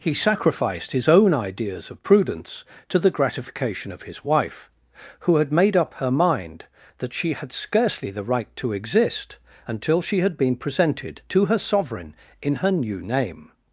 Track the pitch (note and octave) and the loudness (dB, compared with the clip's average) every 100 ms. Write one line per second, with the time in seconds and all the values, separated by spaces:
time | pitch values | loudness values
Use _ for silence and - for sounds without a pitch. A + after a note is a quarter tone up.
0 | E3+ C#3+ G#3+ G#3 E3 - A#2 F2 - C3 | -2 0 0 2 0 2 -4 -4 -4 0
1 | C#3 F3 G#3+ C#3+ G2 G2 G#2+ F#2+ - - | 6 6 6 2 -2 -4 -6 -6 -10 -14
2 | - G#3 C3 E2 - - - - _ F#3 | 4 4 4 -4 -10 -16 -18 -20 _ 2
3 | F3+ - C3+ - - - B2 F#2+ - F2+ | 2 2 -2 -2 -12 -6 -4 -4 -10 -12
4 | - - C#3+ D3+ G2+ - - _ _ - | -12 -10 0 0 0 -8 -20 _ _ -20
5 | - - - D#3+ D3 D#3 G3+ F#3 D#3 - | -20 -4 2 2 4 4 4 4 0 -2
6 | C3 C3+ F3 B2+ E2 D#2 - _ - _ | 0 2 2 2 -4 -14 -20 _ -20 _
7 | B2 - E3+ C#3+ C3+ - - G#3+ A#3+ - | -8 -4 -4 -4 -8 -10 -2 0 0 -2
8 | G#2 G2 G#2 B2 G#2+ - A#2+ G2+ G#2+ G3 | -6 -6 -2 -2 -2 -6 -4 -4 0 2
9 | B2 - - - _ - - A2+ - E3+ | 2 -2 -12 -20 _ -16 -10 -6 0 0
10 | - G3 F#3 D#3 C3 B2 D3 C3 E3 - | 0 0 0 0 0 0 -2 0 0 0
11 | E2+ - _ F#3 F#3 A3 - G3+ D3 G#2+ | -8 -14 _ 0 2 0 0 -2 -2 -10
12 | E2 - - _ D3 C3+ F#3+ F#3 A2 G2 | -12 -18 -20 _ -4 0 0 0 -2 -6
13 | F2+ C3 G#2+ D#2 D2+ _ _ | -2 -2 -2 -8 -20 _ _